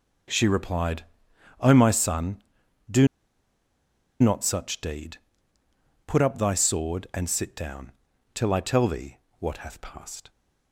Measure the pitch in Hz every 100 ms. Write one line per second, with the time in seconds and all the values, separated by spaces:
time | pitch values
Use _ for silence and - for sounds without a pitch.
0 | _ _ - - 110 95 - 87 85 80
1 | - _ _ _ - _ 127 135 113 107
2 | - 82 85 101 _ _ _ _ - 113
3 | 135 _ _ _ _ _ _ _ _ _
4 | _ _ 120 95 - 95 - - 82 76
5 | 78 - _ _ _ _ _ _ _ _
6 | - 151 139 - 107 95 - 87 80 90
7 | - - 90 - 98 - 78 69 65 _
8 | _ _ _ - 107 95 - 127 117 67
9 | 67 - _ _ 80 - 82 - - -
10 | - - - _ _ _ _